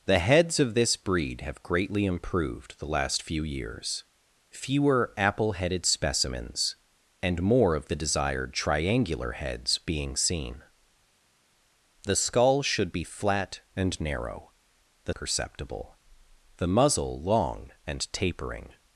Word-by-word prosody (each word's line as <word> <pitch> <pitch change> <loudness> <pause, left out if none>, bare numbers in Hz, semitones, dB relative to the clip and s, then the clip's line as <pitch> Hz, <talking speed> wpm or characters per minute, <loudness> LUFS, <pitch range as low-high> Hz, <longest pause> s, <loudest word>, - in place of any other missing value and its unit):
The 95 0 +5
heads 165 - +5
of 130 -7 +3
this 120 0 +4
breed 85 - -2
have - - -10
greatly 100 +3 0
improved 90 -3 -4
the - - -10
last - - 0
few 80 -2 -4
years; 70 -5 -6 0.5
fewer 140 -2 +1
"apple 105 +2 +2
headed" 90 -2 -3
specimens, 60 -2 +1 0.5
and 90 -1 -1
more 100 -2 +4
of 75 - -5
the - - -3
desired 70 -4 -1
triangular 80 - 0
heads - - -1
being 70 -3 -5
seen. 75 -4 0 1.4
The - - 0
skull 135 +3 +4
should 100 -10 +1
be 85 -3 -4
flat 100 -1 -2 0.2
and 95 -3 -1
narrow, 70 -6 -6 0.5
the - - -4
perceptible, - - -5 0.6
the 90 - -2
muzzle 90 - +3
long 110 +7 0
and - - -5
tapering. 90 -3 -5
90 Hz, 125 wpm, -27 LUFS, 75-110 Hz, 1.4 s, The